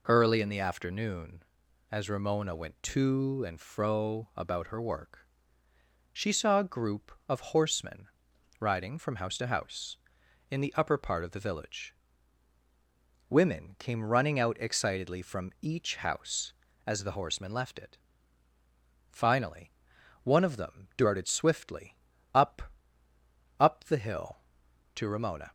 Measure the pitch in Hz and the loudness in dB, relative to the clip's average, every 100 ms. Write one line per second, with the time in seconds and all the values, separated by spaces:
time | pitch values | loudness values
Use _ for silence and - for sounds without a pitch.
0 | - 117 113 113 104 101 95 - 87 98 | 6 6 8 4 0 -2 -2 -4 -6 -4
1 | 110 90 82 85 _ _ _ _ _ 107 | -4 -6 -10 -16 _ _ _ _ _ -6
2 | 101 101 101 104 98 82 80 - - 135 | -4 -2 -2 -2 -4 -6 -10 -10 -4 0
3 | 135 135 135 135 104 82 - - 107 107 | 0 0 -2 -2 -6 -8 -12 -2 0 0
4 | 107 110 110 - 90 90 85 110 117 76 | 0 -4 -8 -10 -4 -4 -4 -8 -4 -6
5 | - - _ _ _ _ _ _ _ _ | -8 -20 _ _ _ _ _ _ _ _
6 | _ - 208 202 220 202 196 - 110 104 | _ -6 -2 2 4 4 4 -2 -2 -2
7 | - - - 131 - 160 156 - - 95 | -8 -20 -6 -4 2 4 4 0 -4 -14
8 | 98 _ _ _ _ _ 107 95 92 156 | -20 _ _ _ _ _ 0 0 -2 -8
9 | - 110 92 - 123 107 - - - - | -6 -6 -6 -4 -2 -2 -2 -12 -12 -14
10 | _ _ _ _ _ 135 143 - 156 147 | _ _ _ _ _ -4 -2 0 0 0
11 | - 87 85 98 98 80 78 - - _ | 0 -4 -4 -6 -6 -6 -8 -12 -14 _
12 | _ _ _ _ _ _ _ _ _ _ | _ _ _ _ _ _ _ _ _ _
13 | _ _ _ 135 180 80 82 98 - 117 | _ _ _ 4 6 0 -10 -10 -6 -4
14 | 110 120 143 139 117 - 113 - 107 95 | 2 4 4 2 2 0 -2 0 0 0
15 | 87 90 - 98 92 - 151 165 - - | -4 -8 -6 -6 -8 -8 -6 -4 -6 -4
16 | 87 71 - - - _ _ _ - 104 | -2 -4 -4 -6 -6 _ _ _ -6 -4
17 | 95 95 85 - 98 117 127 - - - | -4 -6 -6 -6 -6 -6 -6 -10 -18 -20
18 | _ _ _ _ _ _ _ _ _ _ | _ _ _ _ _ _ _ _ _ _
19 | _ - 117 131 95 82 - _ _ _ | _ 0 4 4 0 -10 -20 _ _ _
20 | - - 123 147 185 117 82 - 98 - | -20 -8 4 4 4 -2 -8 -10 -16 2
21 | 110 95 87 - 156 156 - 78 - _ | 4 4 -2 2 2 2 -6 -12 -14 _
22 | _ _ _ 131 143 - - - _ _ | _ _ _ 6 6 2 -14 -16 _ _
23 | _ _ _ _ _ _ 151 - - 147 | _ _ _ _ _ _ 4 4 -2 -2
24 | 104 90 - - _ _ _ _ _ - | 0 -6 -6 -14 _ _ _ _ _ -6
25 | 110 107 113 78 76 | -4 -2 -2 -4 -10